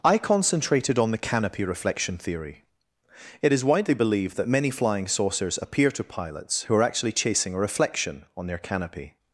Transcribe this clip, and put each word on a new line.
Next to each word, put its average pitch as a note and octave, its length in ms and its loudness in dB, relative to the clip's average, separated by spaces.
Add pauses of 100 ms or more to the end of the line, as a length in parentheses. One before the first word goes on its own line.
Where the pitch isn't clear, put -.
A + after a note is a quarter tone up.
I F#3+ 140 6
concentrated D#3+ 800 2
on A2+ 140 4
the A2 80 0
canopy G#2+ 440 -2
reflection F#2 540 -2
theory. D#2+ 460 -6 (800)
It D3 100 6
is C3 100 2
widely D#3 300 4
believed G#2+ 440 2
that G2 100 0
many C3+ 240 2
flying G#2 360 0
saucers F#2+ 540 -2
appear C#3+ 300 2
to A#2 120 -6
pilots E2 600 -6
who A2+ 140 0
are G#2+ 60 6
actually A#2 300 0
chasing G2+ 420 -2
a F#2 40 -4
reflection F#2+ 680 -2 (140)
on F2+ 80 -8
their F2 120 -4
canopy. E2+ 580 -8 (180)